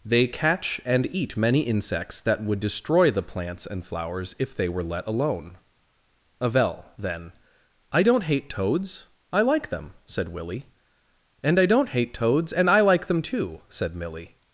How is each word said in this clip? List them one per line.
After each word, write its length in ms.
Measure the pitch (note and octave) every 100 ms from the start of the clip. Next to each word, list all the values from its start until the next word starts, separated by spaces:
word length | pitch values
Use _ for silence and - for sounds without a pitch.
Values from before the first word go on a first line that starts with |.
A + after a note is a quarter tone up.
They 240 | G#2+ A#2 B2
catch 540 | - D#3 F3 - -
and 300 | B2+ B2+ B2+
eat 240 | F#3+ B2 -
many 240 | A2+ C3+
insects 600 | A#2+ G#2+ - E2+ F2+ -
that 200 | - G#2+
would 160 | G#2+ G2+
destroy 520 | G#2 - - E3+ E3+
the 120 | G2+
plants 440 | E2+ F#2 F2 F2 F2
and 180 | F#2+
flowers 500 | - E2+ E2 F2+ F#2 -
if 180 | C3 -
they 140 | F2+
were 140 | F2+
let 220 | E2+ E2+ A2
alone." 520 | A2+ D3 F#2+ D#2 F2+ _ _ _ _ _ _ _ _
AVell, 460 | B2 B2+ G#2 E2 - -
then, 360 | G2+ E2+ E2+ - _ _ _ _ _
I 100 | D3
don't 220 | G3+ B3
hate 240 | D#3+ C#3+ -
toads, 600 | - G2 D#3+ F#3+ - - _ _
I 120 | F#3
like 260 | A#3+ D4+ -
them," 240 | D#2+ D2 - -
said 240 | - E2+
Willie. 420 | E2+ E2+ G#2+ - _ _ _ _ _ _ _
And 160 | C#3 F3+
I 60 | F#3
don't 240 | A#3 C4+
hate 240 | B2 A#2+
toads, 400 | - A#2 C#3+ E3
and 160 | - F3+
I 100 | G3+
like 280 | G3+ F3+ -
them, 140 | E3+
too," 380 | - B3 F#2 D#2+ _
said 260 | - F2
Millie. 420 | E2+ E2+ D#2+ E2 _ _